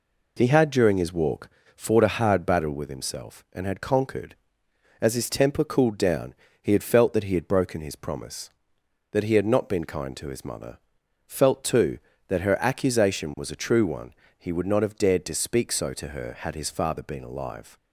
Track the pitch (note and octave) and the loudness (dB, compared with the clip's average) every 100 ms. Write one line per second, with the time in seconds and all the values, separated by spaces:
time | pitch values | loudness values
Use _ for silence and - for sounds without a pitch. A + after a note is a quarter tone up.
0 | _ _ _ - A#2+ D3+ D#3 C3+ A2 G2 | _ _ _ 0 4 6 4 4 4 4
1 | E2+ F2 D2+ A1+ - _ _ _ - A2 | 0 0 -2 -2 -12 _ _ _ 2 4
2 | G#2+ - A2 F#2+ E2+ F2 D#2 C#2+ C#2+ C2 | 4 2 2 2 2 0 0 -6 -8 -8
3 | - C#2 A1+ - _ F#2 F#2+ F#2+ - C3 | -10 -10 -14 -20 _ -8 -6 -6 0 0
4 | C3 - - - _ _ _ _ _ _ | 0 -8 -12 -20 _ _ _ _ _ _
5 | A2+ A#2+ - - C#3 C#3+ D3 - B2 G#2 | 0 0 -4 2 2 2 0 2 2 2
6 | F#2+ C#2+ B1 - _ _ - G2+ - A#2+ | 0 0 -6 -16 _ _ 2 2 4 4
7 | A#2 A2 G2 F2+ - F#2+ F2+ E2 D2+ - | 4 2 -2 -4 2 0 0 -6 -10 -12
8 | - C#2 A1+ - - _ _ _ _ _ | -10 -10 -10 -14 -16 _ _ _ _ _
9 | _ G#2 G#2+ G#2+ G2+ B2+ - F#2 D#2+ D#2+ | _ -2 2 2 4 0 0 -4 -4 -8
10 | C2+ B1+ D2 C2 C2+ A1 A1+ - _ _ | -8 -10 -10 -10 -12 -12 -14 -18 _ _
11 | _ _ _ - C3+ - - B2 D#2+ A#1+ | _ _ _ 2 2 4 0 2 2 -2
12 | _ _ _ F#2 G2+ G2 A#2 - C3+ A#2 | _ _ _ -2 0 0 0 -2 -2 2
13 | G2 - D#2 D2 C#2+ D2+ - A#2 G2 C2 | 2 0 -8 -8 -10 -10 0 2 2 -4
14 | B1 _ _ _ F#2 E2+ F2+ G#2 G#2 - | -12 _ _ _ -6 -4 0 0 0 2
15 | G2 F#2 - D2+ - A#2+ A#2 - D2+ C2 | 4 4 0 -6 -2 -2 0 -4 -4 -6
16 | C#2+ C#2 B1 - E2 D#2 C#2+ - E2 D2 | -10 -8 -10 -8 -8 -8 -8 -4 -4 -4
17 | - C#2 B1 C2+ B1+ A1 - _ _ | -8 -10 -8 -10 -8 -12 -18 _ _